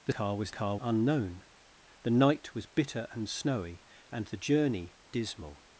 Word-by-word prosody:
The - - +1
car 100 0 0
was 105 -2 -4
car 100 -1 -2
unknown, 115 - +1 0.6
the - - 0
night 135 +5 +5
was 110 -3 -6
bitter 120 -4 -1
and 110 -3 -5
snowy, 95 - -2 0.3
and 110 -3 -4
the 110 - -8
journey 115 - +2 0.2
dismal. 95 - -6
110 Hz, 155 wpm, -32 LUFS, 100-125 Hz, 0.6 s, night